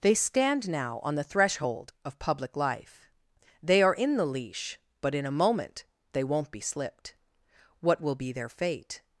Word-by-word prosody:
They 205 +2 +7
stand 265 +1 +3
now 130 -9 -3
on 145 +1 -1
the 145 - -1
threshold 155 -8 +1
of 140 -1 -10
public 135 -5 -3
life. 140 -4 -3 0.5
They 190 +2 +7
are 190 0 +8
in 265 +6 +1
the 195 - +3
leash, 130 -6 -5 0.2
but 140 0 -1
in 140 -1 -1
a - - -4
moment 195 +9 +1 0.3
they 135 - 0
won't 150 +2 -1
be 105 - -11
slipped. - - -6 0.6
What 170 0 +3
will 145 -3 -1
be 130 0 -6
their 125 -2 -6
fate? 165 0 -5
145 Hz, 175 wpm, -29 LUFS, 135-190 Hz, 0.6 s, are